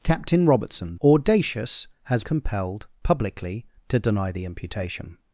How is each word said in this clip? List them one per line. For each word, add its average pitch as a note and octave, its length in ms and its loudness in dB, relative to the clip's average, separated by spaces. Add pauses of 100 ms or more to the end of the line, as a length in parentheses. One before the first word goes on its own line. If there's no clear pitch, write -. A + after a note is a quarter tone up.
Captain E3+ 440 2
Robertson, G#2 560 0
"audacious," D3 840 2 (180)
has A#2+ 180 0
compelled, G2+ 640 -4 (160)
publicly, G#2+ 640 -2 (240)
to B2 100 2
deny G2+ 320 0
the F#2 140 -8
imputation. F2+ 720 -10 (160)